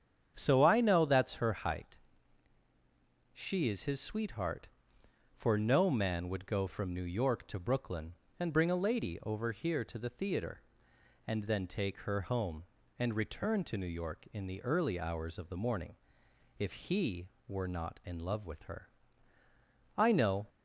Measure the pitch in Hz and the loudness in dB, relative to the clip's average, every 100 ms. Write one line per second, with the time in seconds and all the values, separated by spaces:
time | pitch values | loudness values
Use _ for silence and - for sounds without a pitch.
0 | _ _ _ - - 131 151 220 226 180 | _ _ _ -2 4 8 8 6 6 6
1 | 156 135 127 - 117 101 85 80 - - | 6 4 4 0 -2 0 -2 -2 -8 -20
2 | _ _ _ _ _ _ _ _ _ _ | _ _ _ _ _ _ _ _ _ _
3 | _ _ _ - - 190 131 101 - 139 | _ _ _ -12 -4 0 0 0 -2 -4
4 | - 214 220 107 87 - - _ _ _ | -4 -4 -6 -2 -2 -2 -10 _ _ _
5 | - _ _ - 120 107 107 143 190 123 | -20 _ _ -2 2 2 4 4 4 2
6 | 95 85 87 92 - 101 95 - 92 87 | 2 0 -2 -4 -2 0 0 -2 -2 -2
7 | 90 92 131 120 - 98 90 131 - 85 | -2 0 0 0 -4 -6 -2 -2 -2 -6
8 | 80 - _ _ 175 151 165 180 196 240 | -6 -14 _ _ 0 2 2 0 0 -2
9 | 110 - - 107 117 110 165 156 113 110 | -4 -6 -6 -4 -4 -4 -2 -2 -4 -6
10 | 120 - 202 143 85 82 _ _ _ _ | -8 -4 -2 -2 -4 -10 _ _ _ _
11 | _ _ - 110 101 104 95 - 98 - | _ _ -4 -4 0 0 0 -2 -4 -4
12 | - 101 92 123 98 78 82 _ _ - | -4 -2 0 0 0 -4 -12 _ _ -4
13 | 123 107 107 - 208 214 - 104 90 82 | -2 0 -2 -2 0 0 -2 -4 -4 -2
14 | 82 82 - 107 95 92 123 170 147 87 | -4 -6 -10 -8 -6 -4 0 0 0 0
15 | 85 82 80 - 82 85 117 104 80 - | -2 -2 -4 -6 -8 -4 -2 -2 -4 -12
16 | _ _ _ _ _ _ 101 - - 190 | _ _ _ _ _ _ -6 -6 -2 0
17 | 151 87 90 _ - 98 92 87 82 - | 0 -4 -10 _ -8 -4 -2 -2 -4 -6
18 | - 85 85 107 98 76 - 87 - _ | -8 -6 -4 -4 -6 -10 -10 -12 -14 _
19 | _ _ _ _ _ _ _ _ _ - | _ _ _ _ _ _ _ _ _ 2
20 | 226 196 107 98 101 _ | 4 6 4 2 -4 _